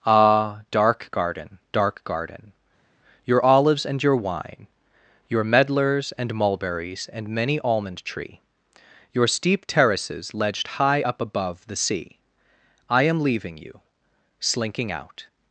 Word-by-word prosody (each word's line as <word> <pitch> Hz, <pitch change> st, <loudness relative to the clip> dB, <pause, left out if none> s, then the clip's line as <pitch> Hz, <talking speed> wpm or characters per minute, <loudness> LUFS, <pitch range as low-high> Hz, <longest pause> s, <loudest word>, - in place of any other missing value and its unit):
Ah, 110 Hz, -1 st, +5 dB
dark 110 Hz, +2 st, +2 dB
garden, -, -, -5 dB
dark -, -, 0 dB
garden, -, -, -8 dB, 0.7 s
your 125 Hz, 0 st, +3 dB
olives 140 Hz, +3 st, +5 dB
and 135 Hz, 0 st, -3 dB
your 140 Hz, -1 st, +4 dB
wine, 95 Hz, -8 st, -6 dB, 0.6 s
your 115 Hz, -2 st, 0 dB
medlars 140 Hz, +4 st, +3 dB
and 120 Hz, -2 st, -4 dB
mulberries 95 Hz, -3 st, -3 dB
and 110 Hz, -1 st, -9 dB
many 115 Hz, +7 st, -1 dB
almond 105 Hz, -7 st, -2 dB
tree, -, -, -9 dB, 0.7 s
your 120 Hz, -1 st, +3 dB
steep 180 Hz, +10 st, +1 dB
terraces -, -, +1 dB
ledged 105 Hz, -2 st, -2 dB
high 140 Hz, +1 st, +1 dB
up 125 Hz, -, -3 dB
above 95 Hz, -6 st, -5 dB
the -, -, -10 dB
sea, -, -, -2 dB, 0.7 s
I 125 Hz, +2 st, +5 dB
am 165 Hz, +1 st, +2 dB
leaving 110 Hz, -, -2 dB
you, -, -, -18 dB, 0.6 s
slinking 110 Hz, 0 st, -1 dB
out. 80 Hz, -, -10 dB
115 Hz, 130 wpm, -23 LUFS, 105-135 Hz, 0.7 s, Ah